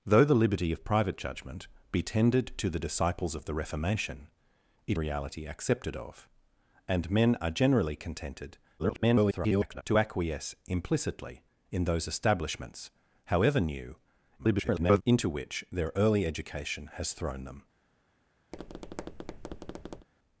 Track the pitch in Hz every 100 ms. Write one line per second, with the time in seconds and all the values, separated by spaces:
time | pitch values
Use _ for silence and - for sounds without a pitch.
0 | 107 104 143 127 110 95 87 78 - 107
1 | 95 - 69 65 - 80 - - _ 90
2 | - 110 117 127 107 - 98 82 78 -
3 | 87 87 87 76 - 76 69 76 82 110
4 | - 69 71 _ _ _ _ _ - 92
5 | 78 71 69 - 76 76 - 123 - -
6 | 58 - - _ _ _ _ _ - 90
7 | 80 101 117 120 82 80 131 127 78 76
8 | - 78 73 - 71 - _ _ 80 -
9 | 117 120 104 95 82 98 104 - - 107
10 | 107 98 82 73 - - - 90 - 160
11 | - - - 64 _ _ _ 92 87 82
12 | 80 - 107 98 76 - 57 - - _
13 | _ _ - 87 113 143 82 69 62 67
14 | _ _ _ _ 117 101 - 92 87 87
15 | - 120 92 73 - - - 90 80 98
16 | 110 104 82 78 - 73 71 - 73 -
17 | 82 - 80 65 65 69 _ _ _ _
18 | _ _ _ _ _ - - - - -
19 | - - - - - - - - - -
20 | - _ _ _